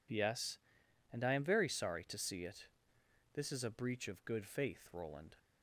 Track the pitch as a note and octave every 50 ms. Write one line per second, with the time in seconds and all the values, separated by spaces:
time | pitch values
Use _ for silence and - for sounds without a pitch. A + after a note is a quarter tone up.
0 | _ - A#2 G#2 G2+ G#2+ A#2+ - - - - - _ _ _ _ _ _ _ _
1 | _ _ - A#2 B2 B2+ C3+ C#3 C#3+ E3 G3+ A3+ F#3+ C#3 - - - F#2+ E2+ E2
2 | F2 - - - - - G#2 F2+ F2 F2+ G#2 - - - _ _ _ _ _ _
3 | _ _ _ _ _ _ _ D3 C#3+ - D3 B2+ B2+ A2+ G#2+ - B2 B2 B2 B2
4 | - A2 F#2+ - _ - A#2 A2 G2+ - - - C#3+ A#2 E2 - - - - F2
5 | E2+ D#2 D2+ D2 D#2+ D2+ - - _ _ _ _